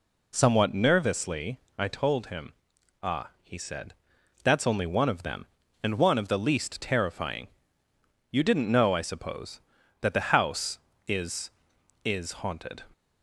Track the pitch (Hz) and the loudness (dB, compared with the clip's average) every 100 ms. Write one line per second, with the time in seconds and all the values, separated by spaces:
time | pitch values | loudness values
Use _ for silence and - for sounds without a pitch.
0 | _ _ _ - 127 110 101 98 123 180 | _ _ _ 2 4 6 4 4 4 4
1 | 127 87 - 80 80 127 _ - 101 - | 2 -2 -4 -6 -6 -10 _ -6 -6 0
2 | 139 139 104 87 73 _ _ _ _ _ | 0 0 -4 -10 -12 _ _ _ _ _
3 | 92 80 - _ _ 90 - 69 - - | -4 -4 -8 _ _ -12 -10 -10 -12 -18
4 | _ _ _ _ 127 143 127 104 87 92 | _ _ _ _ 2 2 2 0 0 2
5 | 139 87 85 50 - _ _ _ 107 110 | 0 -2 -6 -8 -14 _ _ _ -4 2
6 | 180 131 101 101 113 135 - - - 127 | 4 4 2 0 2 0 -2 -10 0 0
7 | 92 - 76 57 65 _ _ _ _ _ | 0 -2 -6 -6 -12 _ _ _ _ _
8 | _ _ _ 123 160 202 107 123 107 90 | _ _ _ 0 2 2 4 6 6 2
9 | 82 80 - - - - _ _ _ _ | -2 -8 -8 -10 -12 -18 _ _ _ _
10 | 110 98 - 143 85 - - - _ _ | 0 0 4 2 2 -4 -8 -10 _ _
11 | - 98 87 - - _ _ _ _ _ | -4 -4 -4 -8 -10 _ _ _ _ _
12 | 113 98 85 - 101 80 - 52 - _ | -4 -4 -6 -6 -6 -6 -10 -14 -18 _
13 | _ _ | _ _